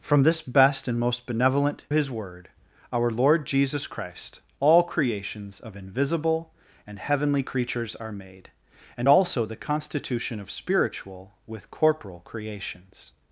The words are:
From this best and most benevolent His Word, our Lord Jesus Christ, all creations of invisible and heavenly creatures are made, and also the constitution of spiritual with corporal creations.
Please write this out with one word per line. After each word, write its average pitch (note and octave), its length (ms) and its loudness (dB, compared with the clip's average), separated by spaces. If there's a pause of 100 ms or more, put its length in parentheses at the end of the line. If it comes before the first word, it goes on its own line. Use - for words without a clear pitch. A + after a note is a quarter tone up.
From C#3+ 220 4
this D#3+ 180 4
best C3+ 460 4
and A#2 120 0
most A#2+ 280 -2
benevolent C3+ 640 0
His D3 180 0
Word, F#2 400 -10 (440)
our A#2+ 180 2
Lord C#3 340 4
Jesus C3+ 420 0
Christ, - 520 -10 (220)
all E3 240 6
creations G#2 760 -2
of G2+ 160 -12
invisible C#3+ 760 -2 (360)
and G#2 100 -10
heavenly C#3+ 460 0
creatures A#2+ 540 -4
are A2 160 -8
made, F#2+ 380 -14 (460)
and B2 120 4
also C#3 400 6
the A2 100 -8
constitution C3+ 840 -4
of G2 120 -10
spiritual G#2 800 -4 (140)
with A2 240 -10
corporal G2+ 540 0
creations. G#2 880 -10 (180)